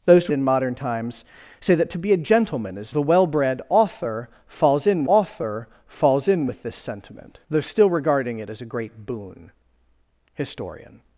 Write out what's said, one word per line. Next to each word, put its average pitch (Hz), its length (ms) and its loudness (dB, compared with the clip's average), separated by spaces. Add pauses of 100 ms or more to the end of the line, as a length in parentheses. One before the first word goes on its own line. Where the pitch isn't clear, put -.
Those 175 220 8
who 151 60 0
in 135 100 0
modern 131 320 0
times 117 500 -6 (360)
say 185 140 2
that - 160 0
to 175 80 -8
be 196 140 0
a 185 60 4
gentleman 147 580 0
is 104 160 -12
the 147 140 -2
well 175 240 4
bred 139 420 -2
author 156 600 0 (180)
falls 143 400 2
in 180 180 0
author 120 640 0 (180)
falls 139 420 2
in 175 180 0
with 113 160 -8
this 117 140 -10
sentiment, - 640 -14 (100)
though 151 100 0
still 202 300 2
regarding 139 480 0
it 104 120 -10
as 107 100 -10
a 120 60 -10
great 113 380 -10
boon. 95 460 -12 (880)
HISTORIAN. 104 640 -10 (160)